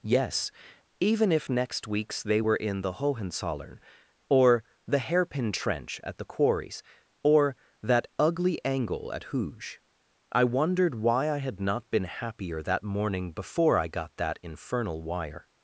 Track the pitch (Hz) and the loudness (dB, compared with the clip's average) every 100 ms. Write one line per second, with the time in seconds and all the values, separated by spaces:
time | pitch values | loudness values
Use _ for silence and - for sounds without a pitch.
0 | 107 123 117 - - - - - _ _ | 2 0 0 -4 -8 -12 -20 -20 _ _
1 | 208 220 214 160 - 123 127 - 110 107 | 0 2 2 2 2 -2 -2 -6 -4 -4
2 | 110 - 104 107 110 110 104 98 92 92 | -4 -8 0 2 4 2 0 -2 -2 -2
3 | 143 120 95 - 87 76 - - - - | -2 -2 -6 -4 -4 -4 -8 -16 -20 -20
4 | _ _ _ 135 127 120 _ _ - 135 | _ _ _ 6 6 6 _ _ -2 -2
5 | 117 175 175 143 117 - 113 76 - - | 2 0 0 -2 -2 -2 -2 -4 -6 -10
6 | - 92 - - 143 90 - - _ - | -10 -10 -10 2 2 2 -4 -14 _ -20
7 | _ _ 151 151 143 127 _ _ 110 120 | _ _ 4 4 4 -2 _ _ 2 2
8 | - - 156 170 180 175 135 135 110 82 | 2 0 2 2 0 0 -2 0 0 -2
9 | - - - 135 87 69 - - _ _ | -4 -8 -4 -4 -4 -6 -14 -16 _ _
10 | _ _ _ 120 123 123 160 180 180 117 | _ _ _ 2 2 2 2 2 0 2
11 | 110 120 151 147 135 95 98 107 _ 110 | 2 2 0 -2 -4 -2 -2 -2 _ -2
12 | 92 - 117 - 90 80 80 92 104 101 | -2 -6 -8 -6 -6 -4 -2 -2 0 -2
13 | 104 95 90 82 92 - 165 101 82 87 | 0 -2 -4 -6 -6 2 4 4 0 -4
14 | 80 - 82 80 85 78 - 123 107 80 | -8 -4 -4 -4 -10 -14 -6 -4 -2 -4
15 | 80 87 78 73 _ _ | -4 -4 -6 -10 _ _